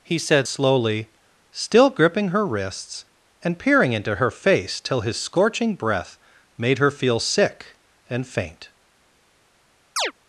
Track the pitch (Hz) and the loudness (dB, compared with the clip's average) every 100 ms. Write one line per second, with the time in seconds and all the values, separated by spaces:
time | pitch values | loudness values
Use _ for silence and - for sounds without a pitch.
0 | - 165 - 147 131 - 135 135 113 107 | -4 -6 2 0 0 0 2 2 0 -2
1 | 110 _ _ _ _ - - 220 277 269 | -6 _ _ _ _ -14 2 4 4 4
2 | 160 208 202 202 196 104 95 - - - | 2 2 -2 -2 -2 -2 -4 -8 -14 -16
3 | - _ _ _ 175 170 269 285 156 113 | -18 _ _ _ -6 -2 2 2 2 0
4 | 104 101 123 - 196 156 95 - - 131 | -2 0 -2 0 2 2 0 -10 -4 -4
5 | 107 101 - 170 214 220 233 180 113 95 | -2 -6 -4 0 0 0 -4 -2 -2 -2
6 | 82 - _ _ _ - 117 131 143 139 | -4 -20 _ _ _ -4 0 2 0 0
7 | 127 117 - - 190 - - _ _ _ | -2 0 -2 0 0 -2 -20 _ _ _
8 | _ 123 127 - 85 82 - _ _ _ | _ -8 -6 -6 -8 -14 -20 _ _ _
9 | _ _ _ _ _ _ _ _ _ - | _ _ _ _ _ _ _ _ _ -6
10 | 381 _ | -6 _